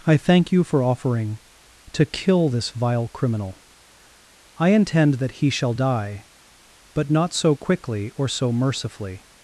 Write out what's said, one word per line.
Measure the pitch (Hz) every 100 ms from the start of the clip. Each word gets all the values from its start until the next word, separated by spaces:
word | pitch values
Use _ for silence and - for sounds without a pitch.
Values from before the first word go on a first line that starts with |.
| -
I | 151
thank | - 180 170
you | 180
for | 165 147
offering | 123 123 131 117 107 107 _ _ _ - -
to | -
kill | 151 - - 185 160
this | 120 -
vile | 117 120 120 117
criminal. | - 127 110 95 - _ _ _ _ - _ _ _ _ -
I | 170
intend | 214 190 160 151 131
that | 131
he | - 143
shall | - 131
die, | 117 131 120 101 104 - _ _ _ _ _ _
but | - 147
not | 151 170
so | - 165
quickly | 143 - 185 - 107 104
or | - 135
so | - 127
mercifully.' | 120 131 123 117 - 98 92 _ _